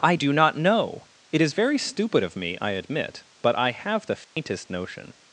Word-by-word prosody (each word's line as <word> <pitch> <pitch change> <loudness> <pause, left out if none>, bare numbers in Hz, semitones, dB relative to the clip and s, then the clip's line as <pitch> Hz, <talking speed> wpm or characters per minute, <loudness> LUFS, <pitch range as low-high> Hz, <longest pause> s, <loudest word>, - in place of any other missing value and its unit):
"I 160 +3 +6
do 140 -4 +2
not 155 0 +5
know. 190 +8 +2 0.3
It 155 - +3
is 155 -3 +4
very 245 - +2
stupid 235 -4 0
of - - -5
me, 90 -1 -4
I 105 - -1
admit, 95 -2 -5 0.2
but 120 0 +3
I 125 +1 +2
have 210 - -3
the - - -1
faintest 160 -2 -7
notion." 90 0 -9
155 Hz, 205 wpm, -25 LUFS, -, 0.3 s, I